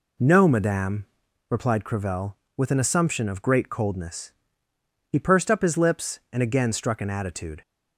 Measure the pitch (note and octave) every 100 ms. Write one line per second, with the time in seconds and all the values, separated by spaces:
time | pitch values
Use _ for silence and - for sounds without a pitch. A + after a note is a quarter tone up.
0 | _ _ B2+ F#3 F#3+ A#2 G#2 G2 F#2+ G#2
1 | - _ _ _ _ A2+ B2+ A2 - A2
2 | G2+ F2+ G2 - _ - C3 C3+ B2+ F3
3 | E3+ - G#2+ F#2+ - C3 - - G#2 F#2
4 | E2+ - - _ _ _ _ _ _ _
5 | _ D3 - F#3+ - F#3+ F3+ D#3 E3 E3
6 | - - _ B2 A#2+ C3 A#2+ G#2+ B2+ A2
7 | G2+ G2+ F#2+ - E2 D#2 _ _ _